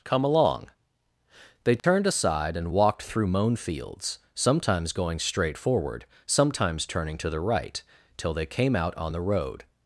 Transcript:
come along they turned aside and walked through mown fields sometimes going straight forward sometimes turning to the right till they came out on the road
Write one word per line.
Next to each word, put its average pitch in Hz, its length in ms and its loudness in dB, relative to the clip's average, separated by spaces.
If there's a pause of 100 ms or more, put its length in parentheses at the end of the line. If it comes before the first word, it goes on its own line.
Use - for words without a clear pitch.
come 131 200 0
along 139 460 2 (920)
they 120 120 4
turned 190 320 4
aside 80 500 0
and 85 160 -2
walked 104 300 4
through 110 240 -2
mown 101 300 2
fields 64 640 -8 (160)
sometimes 95 580 2
going 82 280 -2
straight 80 380 -2
forward 76 480 -2 (200)
sometimes 107 600 0
turning 78 320 -4
to 82 120 -4
the 78 120 -2
right - 420 -2 (340)
till 82 160 -4
they 80 120 -2
came 123 300 0
out 85 220 -2
on - 160 -6
the 85 100 -6
road 87 440 -4 (200)